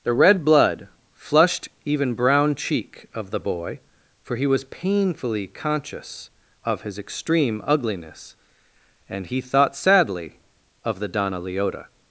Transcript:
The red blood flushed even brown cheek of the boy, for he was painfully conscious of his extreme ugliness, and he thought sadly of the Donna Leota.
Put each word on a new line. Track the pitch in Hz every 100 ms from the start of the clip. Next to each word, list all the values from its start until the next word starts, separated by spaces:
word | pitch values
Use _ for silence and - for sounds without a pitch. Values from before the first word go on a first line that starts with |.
The | -
red | 120 165 196
blood | 151 151 107 85 90 _ _
flushed | _ - 147 175 - - _
even | - 147 131
brown | 120 123 143 147
cheek | 143 - 139 - - -
of | 117 98
the | 101
boy, | 98 87 87 131 _ _ _ _
for | -
he | 120 139
was | 135
painfully | - - 190 202 196 - 123 107 95
conscious | - 151 151 - 82 - - - _ _ _
of | - 107
his | 107 98
extreme | - - - 165 131 107
ugliness, | - 147 117 95 80 - - _ _ _ _ _ _ _ _
and | 98 90
he | 127
thought | 127 139 139
sadly | - 185 196 131 90 82 _ _ _ _ _
of | 117 95
the | 101
Donna | 104 98 92
Leota. | 90 92 98 78 - _ _